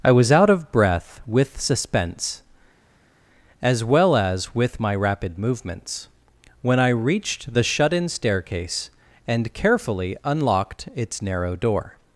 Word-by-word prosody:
I 130 - +7
was 125 +1 +6
out 195 +8 +8
of 175 -7 +3
breath 100 -7 +1
with 135 +4 0
suspense, 105 -9 -2 1.2
as 125 -2 +2
well 155 +9 +5
as 95 -6 0
with 120 +1 -1
my 105 -3 -1
rapid 100 -3 -2
movements, 110 - -6 0.5
when 125 +1 +3
I 125 0 +5
reached 135 - -1
the 120 - +4
shut 150 +7 +2
in 175 0 0
staircase 90 - -3 0.4
and 115 -1 -2
carefully 110 - 0
unlocked 140 -10 -1
its 115 -2 -6
narrow 90 -3 -4
door. 100 0 -3
115 Hz, 135 wpm, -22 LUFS, 95-135 Hz, 1.2 s, out